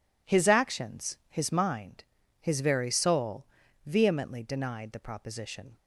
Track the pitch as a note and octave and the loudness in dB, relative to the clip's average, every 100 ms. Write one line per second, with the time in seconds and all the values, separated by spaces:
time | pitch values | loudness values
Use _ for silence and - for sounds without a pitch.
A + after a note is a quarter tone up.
0 | _ _ - F#3+ F3 G#3+ C4 - A2+ F#2 | _ _ 2 4 6 4 4 -6 -8 -8
1 | - - _ - D3 E3 F#3+ A#2 F#2+ - | -12 -12 _ -4 0 0 0 -2 -10 -20
2 | _ _ _ _ - C#3 C#3+ C3+ B2 - | _ _ _ _ -2 0 2 0 0 0
3 | F3+ E3 A#2 G2+ - _ _ _ D3 F#3+ | 2 2 0 -8 -14 _ _ _ -2 4
4 | A3 D#3 - B2 A#2 C3+ C3 A2+ A2 A2 | 4 4 -4 -10 -6 -4 -4 -6 -10 -12
5 | - G#2+ - A2+ G#2 - G2+ A#2 | -10 -10 -10 -10 -10 -12 -16 -20